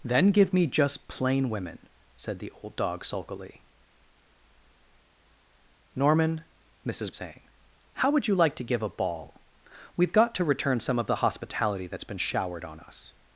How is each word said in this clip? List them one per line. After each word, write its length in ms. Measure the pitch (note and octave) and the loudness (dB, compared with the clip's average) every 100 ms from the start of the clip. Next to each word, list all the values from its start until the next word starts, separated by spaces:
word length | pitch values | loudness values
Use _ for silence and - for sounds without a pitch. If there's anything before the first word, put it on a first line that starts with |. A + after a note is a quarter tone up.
"Then 280 | A#2+ B2+ G3 | 2 4 6
give 220 | G3+ G3 | 6 4
me 120 | F#3 | 4
just 420 | D#3+ - C#3+ - - | 2 4 2 0 -10
plain 420 | - C3 C3+ C3 | -2 0 2 0
women," 360 | G#2+ F2+ D#2 - _ _ - | -2 -6 -10 -20 _ _ -10
said 220 | - F#2+ | -8 -6
the 100 | G#2+ | -8
old 260 | - G#2 | -10 -12
dog 300 | - G2 F2+ | -2 -2 -2
sulkily. 600 | - G2+ E2+ G2 F#2+ - _ _ _ _ _ _ _ _ _ _ _ _ _ _ _ _ _ _ _ _ _ _ _ | -4 -6 -6 -10 -12 -18 _ _ _ _ _ _ _ _ _ _ _ _ _ _ _ _ _ _ _ _ _ _ _
"Norman," 480 | B2+ C#3+ D#3 D#3+ D#3+ - _ _ _ | 0 4 4 2 -2 -8 _ _ _
Missus 280 | A#2+ - G2+ | -6 -4 -6
Saying, 360 | - F2 - _ _ _ _ _ | -6 -10 -14 _ _ _ _ _
"how 180 | - C#4 | -2 2
would 160 | D4 G#3 | 2 2
you 80 | F#3 | 4
like 180 | D#3+ | 2
to 160 | - B2 | 2 -2
give 140 | A#2+ | -2
a 60 | G#2+ | -2
ball. 520 | - F#2 E2 D2+ - _ _ - - - - | -2 -4 -4 -10 -18 _ _ -20 -20 -12 -2
We've 160 | F3 | 2
got 240 | G#3+ A#3 - | 4 2 2
to 80 | |
return 340 | E3 C3+ C#3+ B2 | 0 0 0 0
some 220 | - B2 | 0 0
of 80 | A2 | 0
the 180 | A2 A2+ | 0 0
hospitality 640 | - - - A2+ G2 F#2 | 0 -8 -2 -2 -2 -6
that's 160 | F#2+ | -8
been 140 | - G2 | -8 -6
showered 460 | - A#2 F#2 E2+ | -4 -2 -4 -6
on 140 | E2 D#2+ | -10 -14
us." 360 | - - - _ _ | -16 -16 -16 _ _